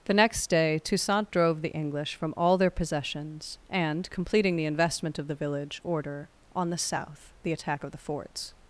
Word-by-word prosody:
The 200 Hz, -, +2 dB
next 220 Hz, +2 st, +6 dB
day, 160 Hz, -2 st, +4 dB
Toussaint 200 Hz, +5 st, +1 dB
drove 165 Hz, -4 st, +3 dB
the 165 Hz, -, -2 dB
English 150 Hz, -2 st, -4 dB
from 160 Hz, -2 st, -4 dB
all 175 Hz, +2 st, +5 dB
their 185 Hz, -1 st, +5 dB
possessions, 155 Hz, -2 st, -5 dB
and, 170 Hz, -1 st, 0 dB
completing 190 Hz, 0 st, +2 dB
the 160 Hz, -, 0 dB
investment 160 Hz, +1 st, +1 dB
of 155 Hz, -2 st, -6 dB
the 155 Hz, -, -3 dB
village, 145 Hz, 0 st, -5 dB
order, 150 Hz, -3 st, -4 dB, 0.2 s
on 180 Hz, -2 st, 0 dB
the 175 Hz, -, -3 dB
South, 145 Hz, -2 st, -3 dB
the 170 Hz, -, -1 dB
attack 150 Hz, -2 st, -3 dB
of 140 Hz, -, -9 dB
the 150 Hz, -, -13 dB
forts. 145 Hz, 0 st, -7 dB
160 Hz, 185 wpm, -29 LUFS, 150-175 Hz, 0.2 s, next